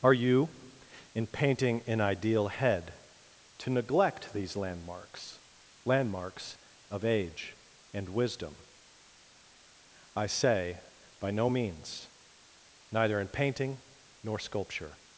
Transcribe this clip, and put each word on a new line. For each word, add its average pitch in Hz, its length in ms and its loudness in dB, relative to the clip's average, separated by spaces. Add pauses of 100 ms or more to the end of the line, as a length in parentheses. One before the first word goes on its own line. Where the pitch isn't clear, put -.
Are 131 100 10
you, 127 360 6 (640)
in 110 140 0
painting 131 580 2
an 113 160 2
ideal 104 460 2
head, 101 460 0 (640)
to - 100 -6
neglect 131 640 0
these 98 240 -4
landmarks 87 800 -10 (460)
landmarks 107 720 -2 (320)
of 101 160 -4
age 101 500 -2 (380)
and 98 160 -6
wisdom? 98 460 -2 (1600)
I 104 100 0
say, 95 540 2 (400)
by 98 100 -2
no 110 200 2
means, 101 600 -4 (840)
neither 110 280 2
in 98 80 -2
painting 135 540 -2 (420)
nor 107 160 -4
sculpture. - 600 -8 (200)